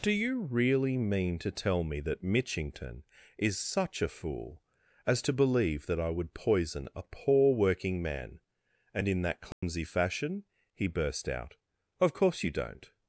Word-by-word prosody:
"Do 210 - +2
you 235 +5 +2
really 130 - +2
mean 95 -7 0
to - - -3
tell 90 -4 0
me 75 -2 -4
that 70 - -4
Mitchington 80 - -2 0.3
is 105 -2 +1
such 190 -3 -1
a - - +3
fool - - -8 0.4
as 125 0 +3
to 145 - +2
believe 125 - +3
that 85 -1 0
I 80 0 0
would 85 0 -5
poison 75 -5 +1
a - - -8
poor 135 -1 +5
working 95 -3 +2
man 70 -6 -6 0.5
and 95 - -1
in 95 -2 +1
that 85 -2 -2
clumsy 85 -2 -5
fashion?" 95 - -1 0.3
he 100 - -1
burst 85 - -2
out. 60 0 -5 0.4
"Of 180 -5 +5
course 185 +2 +2
you - - 0
don't." - - -6
95 Hz, 165 wpm, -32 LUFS, 85-135 Hz, 0.5 s, poor